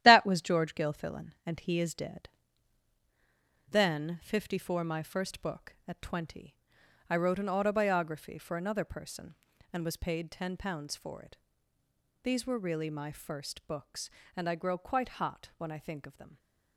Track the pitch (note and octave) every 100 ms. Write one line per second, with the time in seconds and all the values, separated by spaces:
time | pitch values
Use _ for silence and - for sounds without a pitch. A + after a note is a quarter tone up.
0 | A#3+ A3+ G3+ F3+ - E3+ D#3+ - D3+ D3
1 | D#3+ - D#3+ - - E3 - E3+ E3+ -
2 | D3 - - _ _ _ _ _ _ _
3 | _ _ _ _ _ _ _ G#3 F#3+ D3+
4 | D#3 F3 - G#3+ - F#3+ - F3 E3 D#3+
5 | D#3 F#3+ F#3+ - D#3+ - - - - E3+
6 | - F3 E3 - D3 _ _ _ _ _
7 | _ E3+ F3+ F#3 G3 F#3+ G3+ G#3 G3+ F#3
8 | D#3+ D3+ - D3+ - E3+ F#3+ G#3+ D#3+ -
9 | - - E2+ - _ _ - F3+ E3 -
10 | - E3 E3 - F#3 F3+ G3 D#3+ D3 -
11 | D#3 - - - _ _ _ _ _ _
12 | _ _ B3 B3+ B3+ A#3+ F3+ D#3+ D#3 D3+
13 | D3 D3 - D3 - - - D3 - -
14 | - - - - E3+ E3+ F#3 F3+ - C4
15 | B3 - D#3 - - _ D#3+ D#3 - D3+
16 | C#3 - - C#3+ _ _ _